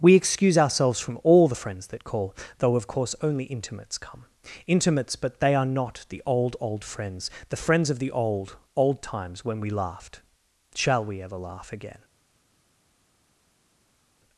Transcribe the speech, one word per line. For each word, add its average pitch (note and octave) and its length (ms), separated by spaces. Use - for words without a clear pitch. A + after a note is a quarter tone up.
We F3+ 140
excuse F#3 420
ourselves C3+ 420
from A#2+ 240
all E3+ 240
the B2 80
friends F#2+ 340
that - 180
call G2 280
though B2 180
of A2+ 100
course - 340
only D3 240
intimates - 540
come. - 260
Intimates E3 520
but - 240
they C#3 140
are C3+ 100
not C3 440
the - 160
old B2 360
old G#2+ 240
friends, F#2+ 440
the B2+ 80
friends D#3+ 340
of B2+ 80
the C3 120
old, G#2+ 460
old C#3 260
times F#2 420
when A2 140
we G#2 120
laughed. F#2 500
Shall B2 320
we G2+ 160
ever F#2+ 160
laugh F2+ 360
again? G#2 260